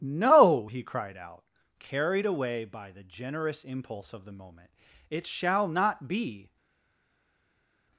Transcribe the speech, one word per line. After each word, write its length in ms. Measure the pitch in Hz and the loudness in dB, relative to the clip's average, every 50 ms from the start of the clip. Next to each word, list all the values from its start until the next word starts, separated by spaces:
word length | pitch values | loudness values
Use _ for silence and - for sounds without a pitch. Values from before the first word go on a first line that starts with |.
| 147 | -6
"No!" 640 | 135 143 160 208 262 311 311 247 180 151 123 107 | -4 -2 0 4 8 10 10 10 10 8 2 0
he 200 | 107 123 127 117 | -4 -8 -10 -10
cried 320 | - - 123 107 98 95 | -4 -6 -6 -6 -6 -10
out, 260 | 92 87 87 85 85 _ _ _ _ _ _ _ _ | -14 -14 -14 -16 -18 _ _ _ _ _ _ _ _
carried 480 | - - 139 139 147 170 190 196 202 | -14 -6 -2 -2 0 0 0 0 0
away 400 | 214 185 143 131 123 120 117 113 | 0 0 0 0 -2 -2 -4 -4
by 260 | 104 104 110 101 98 | -8 -10 -14 -14 -14
the 100 | 90 101 | -16 -18
generous 640 | 98 92 - - 123 131 143 160 160 156 147 - - | -20 -18 -14 -10 -8 -6 -4 -2 -2 -4 -4 -6 -10
impulse 480 | 135 131 131 123 - 113 101 101 - | -8 -8 -8 -6 -8 -10 -10 -10 -12
of 140 | - 104 92 | -14 -14 -14
the 60 | 104 | -14
moment. 380 | 98 98 95 92 85 85 87 - _ _ _ - - - - _ | -16 -16 -16 -18 -20 -20 -20 -20 _ _ _ -20 -20 -20 -14 _
"It 160 | 151 165 165 | -8 -8 -8
shall 440 | - - - - 175 190 202 208 180 | -8 -8 -2 0 0 2 2 0 0
not 400 | 156 175 196 214 175 - 143 117 | 0 2 0 0 0 -4 -8 -4
be!" 420 | 180 226 233 139 104 98 - - _ _ _ _ _ _ _ _ _ _ _ _ _ _ _ _ _ _ _ _ _ _ _ _ _ _ _ _ _ | -4 -4 -4 -4 -8 -12 -18 -20 _ _ _ _ _ _ _ _ _ _ _ _ _ _ _ _ _ _ _ _ _ _ _ _ _ _ _ _ _